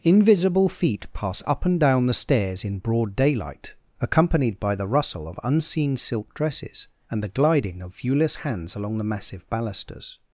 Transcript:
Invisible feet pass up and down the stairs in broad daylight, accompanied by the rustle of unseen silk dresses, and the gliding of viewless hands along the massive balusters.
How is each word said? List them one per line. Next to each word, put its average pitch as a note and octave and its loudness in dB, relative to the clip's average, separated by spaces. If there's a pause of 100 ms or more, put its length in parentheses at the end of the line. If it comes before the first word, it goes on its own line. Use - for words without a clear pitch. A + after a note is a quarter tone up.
Invisible F#3+ 4
feet B2+ -2
pass F#2+ 0
up C#3+ -2
and F3+ 2
down C3 4
the B2+ 2
stairs G2 0
in G2 -4
broad A2+ -2
daylight, B2 -2 (240)
accompanied C#3 2
by G#2 -2
the G2 -4
rustle G#2 0
of F2 -10
unseen C#3+ 0
silk - 0
dresses, - -4 (240)
and G#2+ -4
the G2+ -6
gliding A#2+ 0
of F2+ -14
viewless C#3+ 0
hands F#2+ -6
along G#2+ -4
the A2 -2
massive G#2+ -2
balusters. - -6 (240)